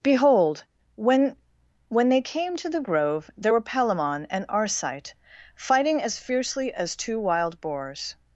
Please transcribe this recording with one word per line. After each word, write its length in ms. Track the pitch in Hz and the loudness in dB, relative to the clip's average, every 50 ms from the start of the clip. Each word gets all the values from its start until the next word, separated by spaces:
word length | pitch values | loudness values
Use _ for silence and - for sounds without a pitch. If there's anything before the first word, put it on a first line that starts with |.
| - | 4
Behold, 600 | 269 277 247 269 285 262 202 170 151 151 - - _ _ _ _ _ _ | 4 4 6 6 6 6 6 4 4 2 -4 -10 _ _ _ _ _ _
when 420 | - 214 240 262 269 277 262 - _ _ _ _ _ _ _ _ _ _ | -2 2 4 4 4 4 2 0 _ _ _ _ _ _ _ _ _ _
when 220 | _ 226 233 240 254 | _ 0 2 4 4
they 120 | 254 262 | 4 2
came 360 | 254 - - 311 349 359 359 | 2 -2 -4 -4 -4 -4 -4
to 100 | 330 - 349 | -6 -6 -4
the 120 | 320 330 | -4 -4
grove, 480 | 269 208 165 151 147 147 151 156 - - _ | -2 0 0 2 2 0 -2 -4 -6 -10 _
there 160 | - 190 214 | -2 0 2
were 100 | 226 233 | 2 2
Palamon 680 | 226 - - 262 247 226 190 170 147 143 143 147 151 - | 0 -2 -2 0 0 0 0 0 0 -2 -2 -4 -6 -6
and 160 | 190 190 - | -6 -6 -6
Arcite 680 | - - 208 220 202 - - - 135 131 143 - - - _ _ _ - - - - _ | -2 -2 -2 -2 -2 -4 -4 -6 -6 -8 -8 -14 -16 -20 _ _ _ -20 -20 -20 -20 _
fighting 480 | - - - 262 262 277 311 311 285 - | -18 0 2 2 2 4 2 0 0 -2
as 160 | 233 - - | -4 -6 -8
fiercely 520 | - - 254 254 254 - - 269 262 254 | -6 -4 -4 -2 -2 -4 -6 -6 -6 -6
as 240 | - - 175 165 - | -4 -6 -6 -6 -6
two 240 | - - - 226 226 | -8 -6 -6 -4 -2
wild 400 | 208 190 170 170 170 170 170 _ | -2 0 0 0 0 -2 -6 _
boars. 540 | - 156 147 139 135 135 143 - - - - _ _ _ _ | -8 -8 -6 -6 -8 -10 -12 -12 -12 -12 -14 _ _ _ _